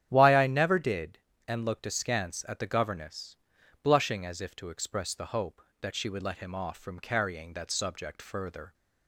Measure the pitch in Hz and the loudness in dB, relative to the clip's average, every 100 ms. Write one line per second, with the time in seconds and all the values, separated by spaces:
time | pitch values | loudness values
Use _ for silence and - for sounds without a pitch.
0 | _ 131 139 139 135 135 170 185 143 92 | _ 8 10 10 6 2 2 2 2 -2
1 | 80 - _ _ - 117 113 110 104 - | -6 -14 _ _ -6 -2 -2 -2 -4 -4
2 | - 117 87 - - 107 107 117 107 92 | -2 -2 -2 -8 -10 -6 0 2 0 -4
3 | 76 - - - _ _ _ _ 143 143 | -10 -12 -16 -20 _ _ _ _ 4 4
4 | - 104 90 87 92 - 90 80 - 104 | 4 -4 -6 -8 -10 -8 -12 -8 -6 -4
5 | 87 - - 117 90 _ _ _ 101 - | -6 -8 -4 -4 -4 _ _ _ -8 -4
6 | 110 95 95 92 92 92 87 - - 90 | -4 -4 -6 -6 -8 -6 -6 -8 -12 -12
7 | - 117 101 82 82 85 82 - 98 - | -2 0 0 -4 -10 -10 -6 -4 -4 -6
8 | 76 - - 101 92 80 78 _ _ _ | -12 -12 -10 -6 -6 -10 -16 _ _ _